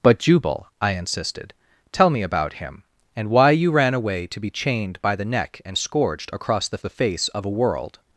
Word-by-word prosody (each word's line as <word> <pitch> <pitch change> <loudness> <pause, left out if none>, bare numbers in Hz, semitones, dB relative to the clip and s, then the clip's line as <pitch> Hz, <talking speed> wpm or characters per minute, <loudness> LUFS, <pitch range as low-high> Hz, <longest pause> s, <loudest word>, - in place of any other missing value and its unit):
"But 120 -3 +8
Jubal," 165 -2 +2 0.2
I 100 -1 +2
insisted. 90 0 -5 0.4
"Tell 190 -1 +6
me 130 - -1
about 75 -4 -2
him, - - -12 0.3
and 110 -1 -5
why 130 +5 +8
you 170 +3 +3
ran 140 -5 +4
away 105 -8 -3
to 90 - -10
be 105 0 -6
chained 105 -5 -3
by 100 0 +2
the 100 +1 -6
neck 125 +3 -4
and 95 0 -3
scourged - - -2
across - - -1
the - - -8
the - - -9
face - - -1
of 105 -1 -7
a - - -3
world." 115 +5 -2
110 Hz, 205 wpm, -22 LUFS, 100-130 Hz, 0.4 s, But